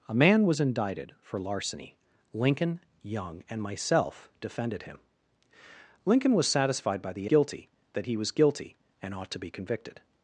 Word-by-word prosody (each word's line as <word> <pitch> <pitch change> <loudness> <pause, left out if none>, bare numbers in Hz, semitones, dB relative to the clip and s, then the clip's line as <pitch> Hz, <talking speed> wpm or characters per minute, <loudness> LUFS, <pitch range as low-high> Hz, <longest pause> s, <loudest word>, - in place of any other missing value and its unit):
"A 110 - -5
man 195 - +8
was 160 -2 +2
indicted 115 - -2
for 105 - -7
larceny: 95 +1 -6 0.4
Lincoln, 140 +9 +1 0.2
Young, 95 -5 -8
and 115 -1 -7
myself 100 -1 -1
defended 120 -3 -6
him. - - -16 1.1
Lincoln 255 +6 +5
was - - +4
satisfied 135 -8 +1
by 95 -1 -8
the 100 +2 -7
guilty 145 +6 +2 0.3
that 105 - -5
he 115 -2 -2
was 110 -1 -2
guilty, 150 -2 +2 0.3
and 100 0 -8
ought 95 0 -10
to - - -6
be - - -10
convicted. - - -8
115 Hz, 160 wpm, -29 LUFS, 100-145 Hz, 1.1 s, man